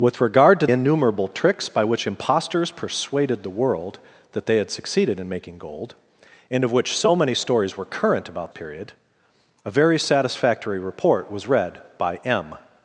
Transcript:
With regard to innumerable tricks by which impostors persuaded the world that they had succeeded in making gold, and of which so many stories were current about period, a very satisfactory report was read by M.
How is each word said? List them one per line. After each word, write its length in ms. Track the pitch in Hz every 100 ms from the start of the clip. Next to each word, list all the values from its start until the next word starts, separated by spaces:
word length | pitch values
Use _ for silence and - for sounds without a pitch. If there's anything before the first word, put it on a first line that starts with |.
With 180 | 120 -
regard 400 | 120 131 151 196
to 60 | 151
innumerable 600 | 127 131 156 123 101 95
tricks 380 | - 170 190 -
by 160 | 113
which 220 | 107 117 117
impostors 640 | 98 - 151 - 170 170
persuaded 720 | - 110 - - 139 139 113
the 80 | 98
world 480 | 95 131 87 90 - - _ _
that 120 | 104 -
they 120 | 110
had 120 | 98
succeeded 500 | - - - 185 92
in 80 | 92
making 300 | 92 90 87
gold, 380 | 78 76 120 - _ _ _ - _
and 120 | 127
of 80 | 127
which 240 | 123 120 -
so 200 | - 185
many 180 | 143
stories 420 | 117 - 120 95 98
were 100 | 95
current 440 | - 220 123 -
about 240 | 87 85
period, 420 | - 80 76 104 _ _ _ _ _ _ _
a 80 | 101
very 260 | 110 160 160
satisfactory 800 | - 139 135 - 127 110 107 98
report 540 | 92 - 180 110 -
was 160 | 101 104
read 320 | 127 87 80 - -
by 200 | 90 87
M. 300 | 127 110 78 80 _ _